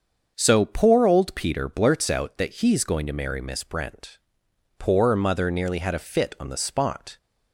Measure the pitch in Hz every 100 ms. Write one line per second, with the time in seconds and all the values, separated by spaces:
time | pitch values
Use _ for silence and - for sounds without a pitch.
0 | _ _ _ - - 110 101 - 220 233
1 | 226 180 190 - 85 76 67 - 117 160
2 | - 67 71 - 85 - 240 196 - 80
3 | 73 71 67 65 65 65 - 82 69 -
4 | - - _ _ _ _ _ _ - 95
5 | 120 104 98 92 90 87 90 90 92 85
6 | - - - - 67 65 - - 139 -
7 | - - _ _ _